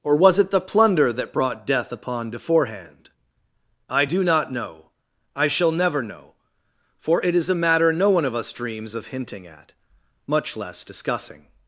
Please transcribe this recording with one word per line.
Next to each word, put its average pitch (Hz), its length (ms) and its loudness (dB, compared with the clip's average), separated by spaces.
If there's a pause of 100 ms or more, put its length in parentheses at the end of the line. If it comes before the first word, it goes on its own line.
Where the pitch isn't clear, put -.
Or 147 120 4
was 170 240 6
it 202 100 2
the 185 120 0
plunder 180 520 2
that 117 200 -8
brought 120 340 -4
death 127 240 -2
upon 117 400 -8
beforehand? 110 760 -2 (800)
I 139 180 2
do 175 200 0
not 156 280 2
know, 95 400 -10 (440)
I 143 120 2
shall 165 240 2
never 165 300 0
know; 80 340 -12 (640)
for 170 260 0
it 175 120 0
is 160 140 2
a 185 60 2
matter 165 360 2
no 175 180 2
one 175 160 2
of 120 80 -2
us 117 180 -4
dreams 110 440 -8
of 107 120 -8
hinting 113 380 -8
at, 78 280 -20 (520)
much 151 300 -2
less 95 300 -8
discussing. 98 640 -6 (180)